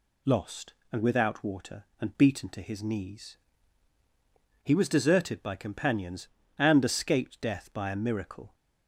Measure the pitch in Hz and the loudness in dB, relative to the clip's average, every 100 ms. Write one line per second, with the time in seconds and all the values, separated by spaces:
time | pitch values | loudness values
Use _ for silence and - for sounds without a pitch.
0 | _ _ 135 117 - - - _ _ 120 | _ _ 0 0 0 -16 -18 _ _ -2
1 | 117 120 107 - 107 95 - 101 _ _ | 0 2 0 -2 -8 -8 -12 -18 _ _
2 | 104 - 139 139 - - 113 104 107 107 | -10 6 4 4 -12 -12 -10 -8 -4 -4
3 | 95 104 - - _ _ _ _ _ _ | -6 -12 -18 -20 _ _ _ _ _ _
4 | _ _ _ _ _ _ - 156 196 156 | _ _ _ _ _ _ 0 2 4 2
5 | 131 180 - 113 107 95 107 101 - 107 | 4 2 2 -8 -8 -8 -8 -4 -2 -2
6 | 90 90 - _ _ - 147 151 120 - | -4 -10 -12 _ _ 2 6 6 4 -2
7 | - 139 - - 117 92 - 107 98 98 | 0 -2 -2 -8 -6 -6 -8 -6 -4 -2
8 | 117 107 90 - - _ _ _ | -2 -4 -6 -14 -18 _ _ _